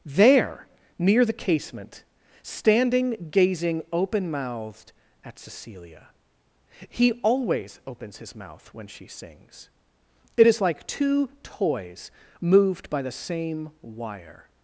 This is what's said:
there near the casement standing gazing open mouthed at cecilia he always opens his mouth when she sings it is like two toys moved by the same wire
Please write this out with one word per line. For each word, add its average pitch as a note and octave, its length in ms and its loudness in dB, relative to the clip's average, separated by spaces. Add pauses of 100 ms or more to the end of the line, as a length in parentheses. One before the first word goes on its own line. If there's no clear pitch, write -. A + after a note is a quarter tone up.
there D#3+ 600 4 (320)
near G#3 260 6
the G#3+ 80 -2
casement - 680 -4 (400)
standing A#3+ 880 0
gazing E3+ 500 2 (100)
open F#3 380 -2
mouthed A#2+ 640 -8 (340)
at A#2+ 140 -16
cecilia F2 720 -16 (800)
he A#3+ 240 2 (100)
always G3+ 640 -2
opens A#2+ 300 -14
his - 180 -16
mouth F2+ 380 -16
when A2 140 -12
she F#2 200 -18
sings - 600 -20 (680)
it A3+ 100 10
is A3 140 4
like F3 260 -2
two C#4+ 440 0 (120)
toys G#2 680 -4 (300)
moved F#3+ 500 4
by C#3+ 120 -2
the B2+ 100 -4
same D#3+ 580 -6 (120)
wire A2 680 -12 (140)